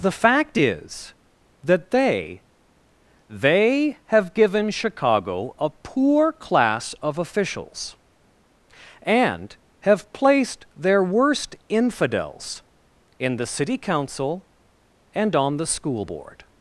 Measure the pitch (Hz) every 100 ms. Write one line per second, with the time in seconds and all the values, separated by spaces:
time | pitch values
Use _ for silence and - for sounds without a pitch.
0 | 185 - 226 269 311 202 131 82 - -
1 | - _ _ _ _ _ 143 180 - 247
2 | 262 110 80 90 _ _ _ _ _ _
3 | _ _ _ 107 135 185 226 277 302 -
4 | - 220 185 - 214 208 214 - 220 -
5 | 131 107 95 90 120 - 151 - - 262
6 | 269 294 320 - - 165 113 110 - -
7 | 151 147 165 214 185 110 - - - -
8 | _ _ _ _ _ _ _ - - -
9 | - 226 214 85 90 - _ _ 196 202
10 | - - 180 277 254 - - - 175 196
11 | 185 208 277 285 - - _ 214 240 -
12 | 135 104 76 - - - _ _ _ _
13 | _ _ 127 120 120 - 147 262 - 156
14 | 139 - 139 180 _ _ _ _ _ _
15 | _ 185 214 160 139 147 160 - 156 117
16 | 87 80 - - - _